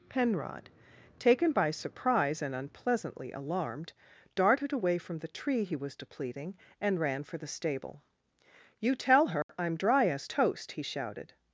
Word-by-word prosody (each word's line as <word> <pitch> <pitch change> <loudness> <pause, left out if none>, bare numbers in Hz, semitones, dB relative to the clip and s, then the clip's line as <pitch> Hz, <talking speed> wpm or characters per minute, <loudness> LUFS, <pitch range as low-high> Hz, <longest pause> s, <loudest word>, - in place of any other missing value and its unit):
Penrod, 245 -4 -1 0.5
taken 260 +8 +6
by 155 - +3
surprise 155 - 0
and 140 -3 -3
unpleasantly 140 - -3
alarmed, 160 +2 -5 0.4
darted 255 +10 +4
away 180 -10 +2
from 170 -1 -8
the 160 - -8
tree 245 - -1
he 180 -5 -3
was 140 -1 -7
depleting 140 +7 -8 0.2
and 200 -3 +1
ran 140 -3 -1
for 155 +3 -8
the 155 - -11
stable. 145 -2 -5 0.8
"You 245 +4 +2
tell 265 +4 +7
her 150 - -3
I'm 170 -2 -1
dry 245 - +5
as 140 -1 -2
toast!" - - 0
he - - -6
shouted - - -6
175 Hz, 150 wpm, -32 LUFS, 145-240 Hz, 0.8 s, tell